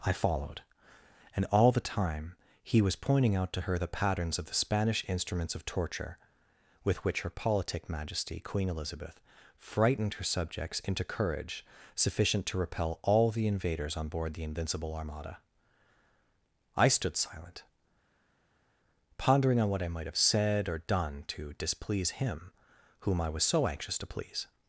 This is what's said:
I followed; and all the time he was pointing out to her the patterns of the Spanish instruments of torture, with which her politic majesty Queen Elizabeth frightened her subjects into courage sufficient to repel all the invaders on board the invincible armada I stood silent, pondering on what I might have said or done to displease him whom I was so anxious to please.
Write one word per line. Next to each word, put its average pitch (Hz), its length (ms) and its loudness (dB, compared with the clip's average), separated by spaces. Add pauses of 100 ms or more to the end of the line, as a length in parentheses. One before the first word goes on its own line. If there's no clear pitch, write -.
I 92 100 2
followed; 73 480 0 (720)
and 95 100 2
all 110 260 8
the 120 100 0
time 82 540 -2 (280)
he - 180 4
was 95 140 4
pointing 131 400 4
out 92 180 0
to 92 80 -4
her 90 160 0
the 87 100 0
patterns 90 520 0
of 82 60 -6
the - 80 -12
Spanish 107 540 0
instruments 87 460 -2
of - 120 -8
torture, 80 520 -4 (680)
with 95 220 0
which 92 160 0
her 95 80 -4
politic - 600 -2
majesty 80 500 -6
Queen 95 300 -2
Elizabeth 80 500 -6 (380)
frightened 110 580 2
her - 80 -8
subjects - 560 -4
into 92 240 -2
courage - 600 -2 (300)
sufficient - 540 2
to - 100 -4
repel 82 460 -2
all 113 260 6
the 110 160 0
invaders 85 500 -2
on 78 120 -4
board 80 260 -4
the 80 100 -6
invincible 80 520 -4
armada 76 420 -8 (1400)
I 110 120 6
stood - 280 2
silent, - 480 -6 (1500)
pondering 131 420 4
on 104 120 4
what 95 120 0
I 85 60 -2
might 82 180 -6
have 80 100 -6
said 104 520 2
or 82 100 -2
done 78 500 -2
to 76 260 -8
displease - 680 -4
him 98 320 -4 (480)
whom 90 220 2
I 80 80 0
was 80 140 -2
so 147 220 2
anxious - 320 -4
to - 80 -6
please. - 420 -10 (200)